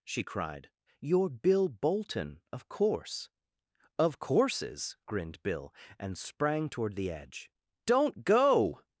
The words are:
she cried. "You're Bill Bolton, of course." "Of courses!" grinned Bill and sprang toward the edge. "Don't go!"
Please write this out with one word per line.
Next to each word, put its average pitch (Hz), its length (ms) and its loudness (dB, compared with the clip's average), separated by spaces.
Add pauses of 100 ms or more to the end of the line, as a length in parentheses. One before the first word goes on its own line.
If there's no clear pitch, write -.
she - 200 -6
cried. 78 460 -8 (300)
"You're 180 300 0
Bill 185 400 2
Bolton, 120 720 -4 (120)
of - 160 -12
course." - 600 -2 (680)
"Of 156 220 2
courses!" 135 760 0 (100)
grinned 85 360 -4
Bill 76 300 -4 (260)
and 95 180 -8
sprang 151 520 -2
toward 107 260 -4
the 95 160 -2
edge. 71 400 -14 (340)
"Don't 254 380 2
go!" 202 580 6 (180)